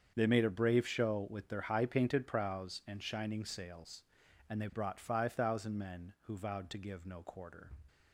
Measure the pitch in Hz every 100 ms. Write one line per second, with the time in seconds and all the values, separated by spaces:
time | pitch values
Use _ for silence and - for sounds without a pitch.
0 | _ - 110 120 110 95 117 120 117 -
1 | 113 104 101 107 - 101 - 110 120 131
2 | 123 139 127 113 101 95 92 - - 101
3 | - 110 107 107 101 - 87 85 80 -
4 | _ _ _ - - 107 104 113 101 -
5 | - 113 117 - 113 113 110 104 95 90
6 | 87 - - 104 104 101 90 107 101 92
7 | 92 90 98 98 85 - - - - _
8 | _